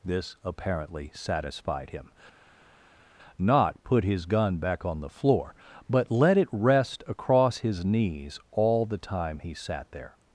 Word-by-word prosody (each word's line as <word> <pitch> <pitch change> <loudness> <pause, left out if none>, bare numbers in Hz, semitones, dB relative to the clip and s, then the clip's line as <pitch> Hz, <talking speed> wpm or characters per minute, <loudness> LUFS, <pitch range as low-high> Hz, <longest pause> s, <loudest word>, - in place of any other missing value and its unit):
This 90 -2 -4
apparently 75 -1 -6
satisfied - - -6
him, - - -13 1.3
not - - +3
put 125 -3 +3
his 95 -3 -1
gun 105 -3 +1
back 90 +3 -3
on 85 -3 -4
the 70 -2 -10
floor, - - +1 0.3
but 125 0 +2
let 155 +12 +6
it 190 - +4
rest 130 +3 +2
across 130 -3 +3
his 100 -6 -3
knees 90 -9 -1
all 115 +1 +3
the 105 -1 -6
time 85 -6 -6
he 85 0 -11
sat - - -9
there. - - -14
100 Hz, 145 wpm, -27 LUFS, 85-115 Hz, 1.3 s, let